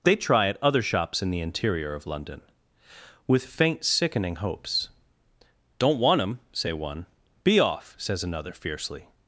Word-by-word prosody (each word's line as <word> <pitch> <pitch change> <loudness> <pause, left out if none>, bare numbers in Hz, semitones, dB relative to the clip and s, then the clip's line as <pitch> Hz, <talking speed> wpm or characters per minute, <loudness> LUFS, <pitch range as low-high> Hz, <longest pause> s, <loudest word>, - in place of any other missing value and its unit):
They 180 +3 +7
try 115 - +4
at 100 - -2
other 145 -2 +5
shops 85 -5 -1
in 95 - -2
the 90 -1 -3
interior 80 -2 -2
of 75 0 -10
London, 75 -1 -9 0.9
with 130 0 +4
faint 160 +5 +1
sickening 100 - +2
hopes. - - -2 0.9
"Don't 135 +2 +3
want 125 - +5
'em," 105 +7 -4
say 85 - -2
one. 75 +1 -7 0.4
"Be - - +7
off," - - 0
says - - -3
another 85 -3 -6
fiercely. - - -7
95 Hz, 155 wpm, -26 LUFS, 80-130 Hz, 0.9 s, They